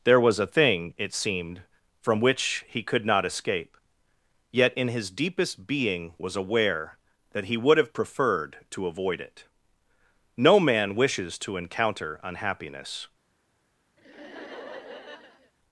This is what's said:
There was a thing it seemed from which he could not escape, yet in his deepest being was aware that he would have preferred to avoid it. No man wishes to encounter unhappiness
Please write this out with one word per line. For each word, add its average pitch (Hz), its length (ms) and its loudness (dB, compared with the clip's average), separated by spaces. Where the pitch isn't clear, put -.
There 123 160 8
was 113 200 4
a 98 80 0
thing 95 500 2
it 98 160 -8
seemed 87 480 -6
from 110 220 0
which - 440 0
he - 160 -8
could 113 220 -2
not 101 220 2
escape, - 500 -6
yet 123 240 4
in 127 140 -2
his 113 220 -4
deepest 151 560 -4
being 95 520 -4
was 92 200 -6
aware 95 600 -2
that 101 120 -6
he 117 120 -2
would 139 180 6
have 151 160 2
preferred 98 640 -2
to 95 160 -8
avoid 90 340 -4
it. - 240 -16
No 160 200 8
man 110 380 2
wishes 107 440 0
to 98 180 -6
encounter 87 680 -4
unhappiness 90 840 -10